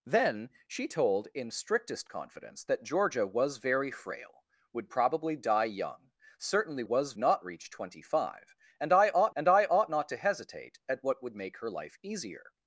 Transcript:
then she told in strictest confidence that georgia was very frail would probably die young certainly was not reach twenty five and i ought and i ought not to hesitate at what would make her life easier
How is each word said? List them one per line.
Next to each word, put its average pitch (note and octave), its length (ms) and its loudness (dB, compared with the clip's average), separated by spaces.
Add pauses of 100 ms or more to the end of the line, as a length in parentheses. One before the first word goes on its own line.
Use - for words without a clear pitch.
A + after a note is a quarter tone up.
then C3 440 0 (180)
she C4 200 -8
told A2+ 460 2
in A#2+ 180 -6
strictest - 580 -4
confidence - 540 -12
that B2+ 200 -2
georgia B2+ 440 0
was B2+ 300 0
very C3 340 -2
frail - 520 -12 (300)
would A#2 160 -6
probably D3+ 460 2
die A2+ 300 2
young F#2+ 460 -6 (280)
certainly D#3+ 440 -2
was B2 360 0
not C#3 260 4
reach F2 260 -12
twenty F2+ 320 -12
five - 540 -4 (240)
and D3+ 120 0
i G3+ 180 8
ought G#3 260 4
and D3+ 120 2
i G3 180 8
ought F#3 260 4
not D3+ 180 -2
to B2+ 80 -6
hesitate A2+ 640 -4 (100)
at C3+ 140 -2
what C3 180 0
would A#2+ 140 -8
make F#2+ 220 -8
her A#2 120 -6
life D#2 320 -8
easier F3+ 520 -10 (140)